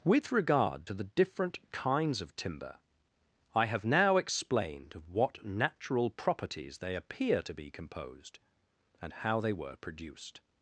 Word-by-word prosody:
With 290 - +4
regard 145 - +3
to 105 - -7
the 105 +2 -6
different 180 - 0
kinds 135 -2 +1
of 85 - -12
timber, - - -8 0.8
I 110 0 +5
have 115 -2 -2
now 190 - +6
explained 100 - 0
of 80 +1 -16
what 100 +6 0
natural 120 +4 0
properties 70 -8 -4
they 90 0 -5
appear 245 - 0
to - - -9
be 75 -2 -13
composed, 65 -2 -13 0.6
and - - -10
how 110 0 -1
they 110 -1 0
were 70 -7 -9
produced. 80 -2 -12
110 Hz, 145 wpm, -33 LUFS, -, 0.8 s, now